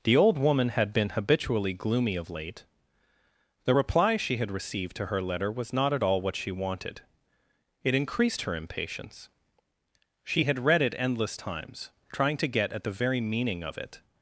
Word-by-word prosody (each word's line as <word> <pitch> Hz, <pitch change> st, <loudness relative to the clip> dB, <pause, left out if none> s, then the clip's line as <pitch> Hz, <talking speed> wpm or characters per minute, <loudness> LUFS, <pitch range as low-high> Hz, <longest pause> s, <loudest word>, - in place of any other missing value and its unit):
The 115 Hz, +3 st, +6 dB
old 220 Hz, -7 st, +7 dB
woman 135 Hz, -3 st, +3 dB
had 110 Hz, -3 st, 0 dB
been 105 Hz, -2 st, +2 dB
habitually 110 Hz, -4 st, +1 dB
gloomy 110 Hz, +2 st, 0 dB
of 85 Hz, -2 st, -6 dB
late. 80 Hz, -2 st, -9 dB, 1.0 s
The 125 Hz, -, +5 dB
reply 170 Hz, -, +4 dB
she 130 Hz, -, -1 dB
had 115 Hz, -4 st, -3 dB
received 95 Hz, -2 st, -5 dB
to -, -, -4 dB
her 100 Hz, -2 st, -1 dB
letter 95 Hz, +2 st, -2 dB
was 120 Hz, +2 st, -7 dB
not 135 Hz, +2 st, +2 dB
at 140 Hz, -, 0 dB
all 95 Hz, 0 st, +3 dB
what 95 Hz, 0 st, -3 dB
she 95 Hz, -, -4 dB
wanted; 95 Hz, -1 st, -6 dB, 0.8 s
it 130 Hz, 0 st, +2 dB
increased 225 Hz, -, +1 dB
her 85 Hz, -, -3 dB
impatience; 80 Hz, 0 st, -8 dB, 0.9 s
she 160 Hz, -2 st, +2 dB
had 145 Hz, -2 st, +1 dB
read 155 Hz, +6 st, +5 dB
it 130 Hz, -4 st, +2 dB
endless 125 Hz, -4 st, -1 dB
times, -, -, -9 dB, 0.2 s
trying 140 Hz, +2 st, +1 dB
to 155 Hz, -, 0 dB
get 115 Hz, -6 st, 0 dB
at 110 Hz, -, -8 dB
the 110 Hz, -, -3 dB
very 125 Hz, +5 st, 0 dB
meaning 110 Hz, -5 st, -2 dB
of 80 Hz, -, -8 dB
it. -, -, -10 dB
115 Hz, 180 wpm, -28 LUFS, 95-135 Hz, 1.0 s, old